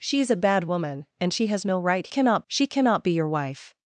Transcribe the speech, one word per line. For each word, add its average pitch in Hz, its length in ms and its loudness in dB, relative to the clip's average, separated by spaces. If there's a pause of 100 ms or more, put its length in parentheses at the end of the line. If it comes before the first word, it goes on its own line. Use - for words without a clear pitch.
She 277 160 0
is 247 120 0
a 180 140 2
bad 196 180 2
woman, 160 420 -4 (140)
and 180 120 0
she 226 160 0
has 208 160 -2
no 185 160 0
right 180 280 -2
cannot. 247 420 2
She - 180 0
cannot 254 380 0
be 180 80 2
your 160 160 0
wife. 143 460 -6 (180)